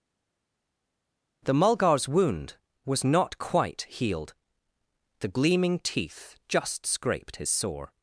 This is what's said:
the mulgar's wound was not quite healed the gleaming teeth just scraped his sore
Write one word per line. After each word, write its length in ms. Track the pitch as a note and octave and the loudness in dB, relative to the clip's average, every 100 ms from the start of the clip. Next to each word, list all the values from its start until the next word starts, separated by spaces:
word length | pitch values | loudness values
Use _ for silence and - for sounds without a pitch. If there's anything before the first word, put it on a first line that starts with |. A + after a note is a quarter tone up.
| _ _ _ _ _ _ _ _ _ _ _ _ _ _ - | _ _ _ _ _ _ _ _ _ _ _ _ _ _ 0
the 80 | |
mulgar's 540 | C3+ G3+ A#3 F3+ C#3+ C3 | 4 4 4 4 4 2
wound 480 | D#3+ F3 E2+ C#2 - _ _ - | 2 2 0 -8 -16 _ _ -4
was 180 | C3+ | 0
not 340 | C3 E3 E3+ - | 4 2 2 -6
quite 440 | - F3 G#2 - - | -2 0 0 -6 -14
healed 440 | - A#2 E2 D2+ _ _ _ _ _ _ _ _ _ | -4 -2 -2 -6 _ _ _ _ _ _ _ _ _
the 80 | G2+ | -6
gleaming 500 | C3 D3+ F3+ F3+ F3 | 0 2 2 2 0
teeth 560 | - - D#2+ - - - - | -2 -4 -6 -10 -20 -20 -2
just 380 | E3+ - - - | -2 -2 -8 -6
scraped 500 | - B2+ E2+ - - | -4 -2 -4 -6 -8
his 140 | - | -4
sore 420 | - G2+ D2 C#2 _ | -2 -2 -6 -10 _